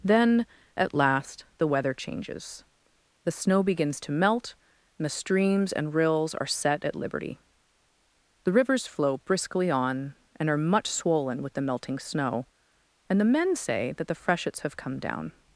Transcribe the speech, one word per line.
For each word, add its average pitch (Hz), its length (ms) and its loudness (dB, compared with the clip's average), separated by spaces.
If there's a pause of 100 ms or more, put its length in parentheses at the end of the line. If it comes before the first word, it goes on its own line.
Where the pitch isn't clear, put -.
Then, 233 420 6 (300)
at - 180 0
last, 139 520 2 (120)
the 160 100 2
weather 139 260 2
changes; - 680 -10 (600)
the 170 80 0
snow 190 320 2
begins 165 380 0
to - 100 -8
melt 196 440 0 (460)
and 156 40 -2
the 147 40 -4
streams 196 640 0
and 151 220 -4
rills 160 400 2
are - 100 -4
set - 400 0
at - 140 -4
liberty. - 420 -6 (1040)
The - 80 2
rivers 247 380 2
flow 139 300 0
briskly 180 520 0
on 131 460 -2 (180)
and 156 160 0
are 147 60 2
much 170 320 2
swollen 139 560 0
with 139 100 -8
the 139 80 -4
melting 131 380 -4
snow, 127 480 -4 (600)
and 196 140 2
the 214 40 4
men 320 300 4
say 120 380 -2
that 165 140 -6
the 165 80 -4
freshets - 460 -2
have - 140 -6
come 131 240 -8
down. 78 340 -6 (220)